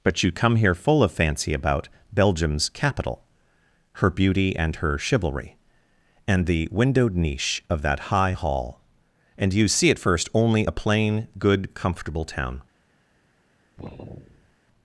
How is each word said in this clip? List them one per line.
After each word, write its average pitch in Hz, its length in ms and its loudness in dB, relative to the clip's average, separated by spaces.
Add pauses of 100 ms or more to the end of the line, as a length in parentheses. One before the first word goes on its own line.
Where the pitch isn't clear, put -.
But - 200 0
you 92 80 2
come 117 240 0
here 104 200 4
full 147 280 2
of 92 80 2
fancy 78 420 -2
about 71 340 -2 (240)
"Belgium's 82 580 2
capital," - 520 -4 (720)
"her - 160 2
beauty 95 460 2
and 80 220 -2
her 73 200 -2
chivalry," 73 600 -4 (680)
and 92 200 2
the 82 240 0
"windowed 120 440 2
niche 78 540 -2
of 78 140 -2
that 71 160 -2 (120)
high 95 220 2
hall," 69 500 -6 (560)
and 95 160 0
you 104 140 4
see 156 240 4
at - 80 0
first 87 380 0
only 110 320 4
a - 80 0
plain, 107 560 0 (100)
good, 98 360 2
comfortable 82 500 -4
town. 64 360 -6 (2250)